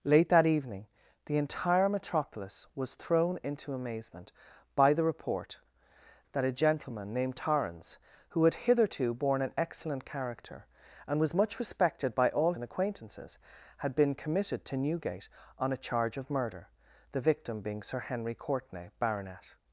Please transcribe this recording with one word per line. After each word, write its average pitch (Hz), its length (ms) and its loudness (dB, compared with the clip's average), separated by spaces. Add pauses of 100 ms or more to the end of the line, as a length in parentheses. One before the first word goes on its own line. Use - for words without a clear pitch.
Late 151 280 6
that 165 160 8
evening 131 420 0 (380)
the 147 100 -2
entire 180 540 2
metropolis 147 840 -4
was 131 200 -4
thrown 170 500 2
into 143 300 -6
amazement 123 580 -8 (420)
by 143 200 8
the 160 100 4
report 127 560 -2 (720)
"that 131 140 0
a 131 80 0
gentleman, 131 600 0
named 127 220 -2
Torrens, 104 640 -2 (320)
who 160 160 2
had - 180 4
hitherto 208 500 2
borne 135 280 0
an 135 160 -2
excellent 151 480 -4
character, - 600 -8 (380)
and 147 140 0
was 156 160 2
much 208 240 0
respected 175 560 0
by 127 140 4
all 165 280 2
and 120 80 -6
acquaintances, - 760 -6 (400)
had 135 160 -4
been 143 180 4
committed 156 540 -2
to 135 100 -2
Newgate 135 520 -4 (280)
on 131 160 -2
a 127 100 -6
charge 117 360 -2
of 135 100 -10
murder, 117 400 -4 (440)
the 135 80 -2
victim 123 400 0
being 104 200 -4
Sir 123 200 -6
Henry 117 340 -6
Courtenay, 92 640 -8
Baronet." 101 560 -4 (180)